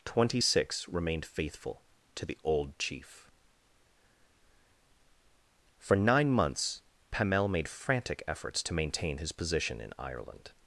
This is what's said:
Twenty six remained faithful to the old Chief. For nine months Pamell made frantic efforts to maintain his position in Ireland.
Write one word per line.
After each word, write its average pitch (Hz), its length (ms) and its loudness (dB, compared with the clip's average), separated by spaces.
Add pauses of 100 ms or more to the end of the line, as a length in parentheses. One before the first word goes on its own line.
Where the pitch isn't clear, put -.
Twenty 120 360 2
six - 480 0
remained 82 380 0
faithful - 560 -6 (340)
to - 100 -6
the - 180 -6
old 73 340 0
Chief. - 520 -8 (2500)
For - 180 4
nine 127 340 6
months 87 520 2 (300)
Pamell 101 380 2
made 85 180 0
frantic - 600 -2
efforts - 360 -6
to - 100 -4
maintain 78 440 -2
his 80 140 -6
position 78 480 -2
in 53 180 -10
Ireland. 62 540 -10 (140)